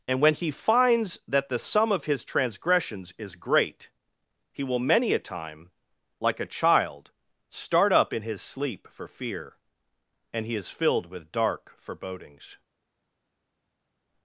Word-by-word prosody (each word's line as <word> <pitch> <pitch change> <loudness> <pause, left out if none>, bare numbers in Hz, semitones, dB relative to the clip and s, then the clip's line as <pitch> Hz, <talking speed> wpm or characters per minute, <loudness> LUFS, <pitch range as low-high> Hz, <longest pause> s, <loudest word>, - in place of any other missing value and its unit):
And 130 +1 0
when 155 +1 +7
he 155 +1 -3
finds 230 - +3
that 140 0 +1
the 125 -2 -1
sum 215 - +2
of 185 -7 0
his 145 -5 -1
transgressions 115 - 0
is 100 -5 -10
great 85 - 0 0.6
he 140 - -6
will 125 -2 -1
many 125 - +3
a - - +2
time 80 +2 -10 0.5
like - - 0
a - - -2
child - - +2 0.4
start - - +2
up - - +5
in 115 - -2
his 110 -2 -5
sleep 135 -7 -5
for - - -12
fear, - - -8 0.8
and 115 -1 -3
he 115 +1 -3
is 100 -4 -4
filled 85 - 0
with 85 -3 -13
dark 115 -1 -1
forebodings. 90 -6 -12
120 Hz, 145 wpm, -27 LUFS, 95-150 Hz, 0.8 s, when